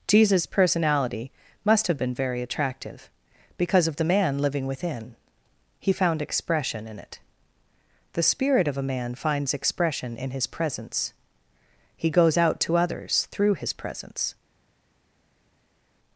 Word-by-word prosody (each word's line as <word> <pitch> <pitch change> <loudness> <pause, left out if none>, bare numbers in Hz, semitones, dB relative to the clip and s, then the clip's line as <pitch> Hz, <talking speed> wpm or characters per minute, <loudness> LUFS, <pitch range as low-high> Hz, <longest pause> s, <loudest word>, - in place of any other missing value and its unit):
Jesus' 205 -4 +6
personality 150 - +1 0.3
must 215 0 +4
have 175 -4 +1
been 125 -1 -2
very 125 -1 -2
attractive, 130 +1 -5 0.5
because 175 -1 +3
of 155 -3 -4
the 160 - 0
man 175 -4 +2
living 140 -1 -1
within. 135 -5 -5 0.7
He 195 - +2
found 170 -4 +1
expression 145 -8 -2
in 110 -2 -11
it. - - -14 0.9
The 170 - -1
spirit 265 - +3
of 140 -2 -1
a 135 - -2
man 125 -2 -3
finds 145 -1 -1
expression 140 -4 -1
in 130 +1 -6
his 130 -3 -1
presence. 160 -4 -3 0.8
He 165 - -1
goes 165 0 +5
out 170 -2 +3
to 170 - +2
others 175 0 +1
through 205 0 +2
his - - -3
presence. - - -5
150 Hz, 135 wpm, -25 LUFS, 130-175 Hz, 0.9 s, Jesus